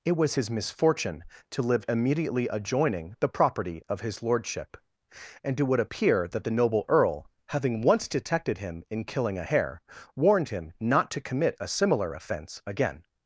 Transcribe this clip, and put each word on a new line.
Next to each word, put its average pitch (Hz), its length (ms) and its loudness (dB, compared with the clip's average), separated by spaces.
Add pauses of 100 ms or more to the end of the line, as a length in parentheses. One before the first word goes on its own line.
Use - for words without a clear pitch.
It 175 140 0
was 156 160 2
his 113 160 0
misfortune 107 760 0 (240)
to - 120 -4
live 120 240 2
immediately 123 640 0
adjoining 107 720 -2
the 110 80 2
property 92 640 0
of 101 100 -2
his 110 220 -6
lordship; 113 560 -2 (680)
and 135 160 -2
it 147 40 2
would 131 160 2
appear 107 480 2
that - 180 -6
the 120 40 -2
noble 113 380 2
earl 95 420 2 (200)
having 123 320 -2
once 190 260 4
detected 143 520 -2
him 85 300 -8
in 110 140 -4
killing 107 340 -2
a 87 60 -4
hare, 87 400 -2 (340)
warned 175 340 2
him 85 300 -6
not 123 320 2
to 143 100 -4
commit 139 380 -2
a 92 80 -6
similar 110 440 0
offence 78 540 -8
again. 98 380 -4 (200)